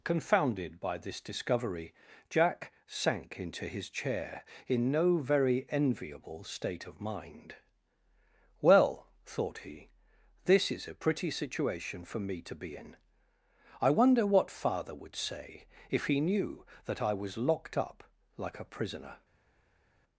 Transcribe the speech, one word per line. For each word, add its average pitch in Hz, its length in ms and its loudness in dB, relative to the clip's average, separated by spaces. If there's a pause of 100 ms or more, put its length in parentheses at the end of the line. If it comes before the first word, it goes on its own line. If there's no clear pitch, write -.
Confounded 123 760 2
by 90 180 -2
this 92 240 -8
discovery, 101 720 -2 (360)
Jack - 440 2 (140)
sank - 520 -2
into 87 280 -6
his 95 220 -8
chair - 540 -6 (220)
in 123 260 2
no 175 260 4
very 131 520 2
enviable 87 720 -2
state - 440 -6
of 85 120 -16
mind. 101 560 -8 (1040)
"Well," 156 500 6 (140)
thought - 340 -4
he, 76 300 -14 (560)
"this 190 260 6
is - 160 -8
a 82 80 -12
pretty 160 340 -2
situation 127 760 -4
for - 160 -6
me 98 220 -4
to - 140 -10
be 76 200 -10
in! - 220 -14 (800)
I 127 120 4
wonder 233 340 6
what 196 240 6
father 87 460 -2
would 73 200 -14
say - 520 -8 (240)
if 127 160 0
he 143 120 2
knew 156 460 0 (200)
that - 160 -2
I 107 120 2
was 98 240 -4
locked 147 400 0
up - 260 -4 (340)
like - 220 -6
a - 60 -8
prisoner. 85 540 -6 (1000)